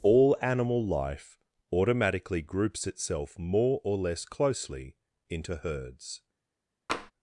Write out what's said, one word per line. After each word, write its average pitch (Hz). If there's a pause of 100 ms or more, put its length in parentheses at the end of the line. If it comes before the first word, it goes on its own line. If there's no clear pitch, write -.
All 131
animal 123
life 73 (340)
automatically 95
groups 95
itself 80
more 104
or 101
less 87
closely 69 (340)
into 85
herds. 67 (1000)